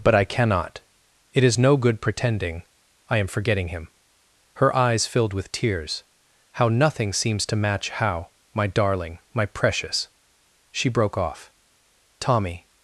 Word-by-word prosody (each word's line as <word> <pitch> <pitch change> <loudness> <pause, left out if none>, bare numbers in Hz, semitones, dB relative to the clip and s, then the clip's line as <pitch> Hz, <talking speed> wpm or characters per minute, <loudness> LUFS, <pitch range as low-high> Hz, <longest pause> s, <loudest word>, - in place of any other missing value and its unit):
But 115 - +7
I 100 -1 +5
cannot. 105 - 0 0.5
It 135 - +4
is 125 -3 +6
no 135 +4 +6
good 120 -4 +2
pretending. 100 -6 -2 0.5
I 110 - +2
am 100 -3 +1
forgetting 100 -3 -1
him." 85 -1 -10 0.6
Her 135 0 +3
eyes 120 -4 +3
filled 110 -5 0
with 95 -1 -6
tears. 95 -10 -2 0.5
"How 120 - +2
nothing 115 -3 +2
seems 105 -1 +1
to 115 - -2
match 105 -2 -1
how, 95 -7 -2 0.2
my 105 -2 0
darling, 90 -4 -1
my - - +1
precious" - - -1 0.6
She - - 0
broke 115 -4 0
off. - - -5 0.7
"Tommy!" 90 -6 -1
105 Hz, 145 wpm, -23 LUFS, 95-120 Hz, 0.7 s, But